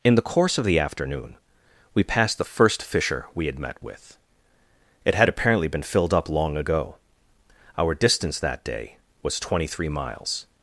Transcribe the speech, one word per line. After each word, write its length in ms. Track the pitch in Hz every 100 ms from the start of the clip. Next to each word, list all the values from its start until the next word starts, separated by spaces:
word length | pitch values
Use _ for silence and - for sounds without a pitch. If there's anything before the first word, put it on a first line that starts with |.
In 120 | 123
the 60 | 117
course 340 | - - 180 -
of 80 |
the 140 | 107 80
afternoon 560 | 73 - 67 69 58 - _ _ _ _ _
we 100 | 107
passed 360 | 98 117 110 -
the 60 |
first 360 | - - 113 -
fissure 460 | - 90 - 65 -
we 100 | -
had 140 | 76 67
met 240 | 65 -
with. 340 | 53 50 - - _ _ _ _ _ _ _ _
It 80 | -
had 160 | 95 113
apparently 380 | - 117 113 80
been 160 | 78
filled 320 | - 101 85
up 160 | 87 80
long 280 | 76 78 73
ago. 420 | 76 80 64 - _ _ _ _ _ _ - -
Our 180 | 82
distance 440 | 80 117 - 78 -
that 240 | 73 62
day 360 | - 57 55 - _ _
was 180 | - -
twenty 260 | - 90 80
three 220 | - 80
miles. 580 | 73 64 52 - - - _